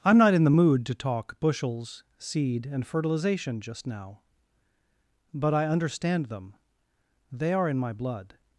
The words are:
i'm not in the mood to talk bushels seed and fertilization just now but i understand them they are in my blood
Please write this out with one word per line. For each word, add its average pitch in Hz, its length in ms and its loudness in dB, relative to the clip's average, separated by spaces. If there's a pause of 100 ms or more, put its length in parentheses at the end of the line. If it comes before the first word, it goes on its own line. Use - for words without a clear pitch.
i'm 208 140 6
not 214 160 8
in 165 120 6
the 147 120 6
mood 147 320 4
to 123 80 -4
talk 120 460 -6
bushels 120 640 -4 (140)
seed 127 480 -4
and 139 200 -6
fertilization 160 760 -4
just - 240 -14
now 101 340 -12 (1120)
but 151 220 0
i 151 120 0
understand 170 580 -2
them 104 320 -14 (720)
they 156 220 -4
are 185 160 0
in 135 100 -2
my 123 140 -4
blood 110 420 -8 (240)